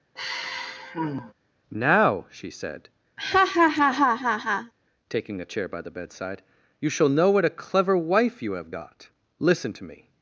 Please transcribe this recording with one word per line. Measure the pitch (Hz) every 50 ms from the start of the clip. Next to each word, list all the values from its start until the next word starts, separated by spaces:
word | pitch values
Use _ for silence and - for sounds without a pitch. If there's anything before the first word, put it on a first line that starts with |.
| _ _ _ - - - - - - - - - - - - - - - - 165 160 151 143 131 120 - _ _ _ _ _ _ _ _
"Now," | - 107 120 143 170 208 214 147 104 87 - _
she | - - - 85
said, | - - - 82 73 73 _ - _ _ _ _ _ - - - - 381 381 359 - 349 339 311 294 302 285 277 - 277 285 254 277 262 262 240 214 214 - 226 208 196 233 233 _ _ _ _ _ _ _ _
taking | - 117 - - 104 92
a | 85
chair | - - 110 95
by | 85 - 85
the | - -
bedside, | 76 90 87 82 - - 95 92 98 - _ _ _ _ _ _ _ _
"you | - 151
shall | - - 160 143
know | 139 151 175 196
what | 202 202 170
a | 156 -
clever | - - - - 190 185 185 196
wife | 180 160 160 185 214 247 233 - -
you | 120 104
have | 95 90 80
got. | 82 92 85 80 - _ _ - _ _ _ _ _ _ _
Listen | - 165 175 - - 117 95
to | - 101
me." | 80 69 - _ _ _ _